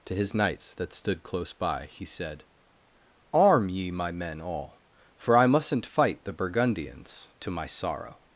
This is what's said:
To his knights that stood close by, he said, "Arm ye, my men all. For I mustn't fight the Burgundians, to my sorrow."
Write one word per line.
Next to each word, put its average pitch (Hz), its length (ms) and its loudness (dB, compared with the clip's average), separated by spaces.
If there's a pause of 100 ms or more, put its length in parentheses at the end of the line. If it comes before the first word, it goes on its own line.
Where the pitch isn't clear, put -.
To - 100 -6
his 98 180 -2
knights 101 400 -2
that - 200 -8
stood - 300 -4
close 87 300 -6
by, 76 320 -4
he - 200 -14
said, 78 400 -8 (880)
"Arm 156 360 6
ye, 92 220 -4
my 87 200 -4
men 85 300 -8
all. 80 400 -8 (340)
For 117 220 4
I 123 100 10
mustn't 131 380 2
fight 120 400 0
the 98 80 -6
Burgundians, 90 920 -2 (140)
to 101 100 -4
my 80 160 -4
sorrow." - 540 -6 (140)